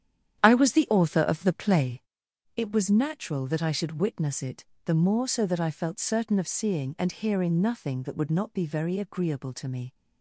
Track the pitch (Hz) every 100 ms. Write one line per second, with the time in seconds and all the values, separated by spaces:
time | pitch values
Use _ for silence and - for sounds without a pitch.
0 | _ _ _ _ 214 240 269 320 269 208
1 | 170 160 156 165 185 - - 175 127 123
2 | _ _ _ _ _ - 214 214 190 208
3 | 294 311 - 139 131 156 165 147 160 156
4 | 202 - 151 135 131 123 - _ - 160
5 | 180 220 254 - 196 175 160 - 165 185
6 | - 220 226 202 170 - 214 170 131 156
7 | 180 - 220 196 175 170 214 233 143 131
8 | 131 147 151 160 226 - 160 156 165 190
9 | 202 - 175 139 131 127 135 127 123 _
10 | _ _